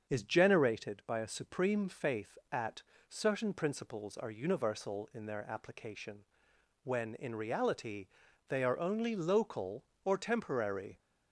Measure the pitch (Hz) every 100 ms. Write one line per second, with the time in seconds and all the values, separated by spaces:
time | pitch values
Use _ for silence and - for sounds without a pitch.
0 | _ 131 98 165 196 190 131 107 - 101
1 | - 113 110 - 127 - 185 208 190 -
2 | 156 117 98 - _ 131 110 - - -
3 | _ - 214 202 214 - 156 131 123 110
4 | 104 - 120 107 151 190 117 107 - 101
5 | 110 113 107 104 117 110 - - 117 101
6 | - 104 _ _ _ _ _ _ 135 123
7 | 113 113 131 110 110 160 247 151 117 104
8 | 92 _ - _ _ 135 127 127 170 220
9 | 233 214 160 202 - - 95 113 _ _
10 | 190 190 202 233 - 131 107 98 101 -
11 | _ _ _